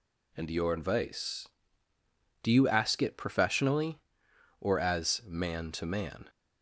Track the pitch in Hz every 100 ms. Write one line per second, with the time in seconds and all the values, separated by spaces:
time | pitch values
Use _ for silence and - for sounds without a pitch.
0 | _ _ _ - 82 82 85 82 78 110
1 | 82 - - - - _ _ _ _ _
2 | _ _ _ _ 113 120 135 110 110 -
3 | 127 - - - 92 - 139 147 160 156
4 | _ _ _ _ _ _ 101 92 87 85
5 | 82 - 104 85 87 82 82 - 85 101
6 | 82 - - _ _ _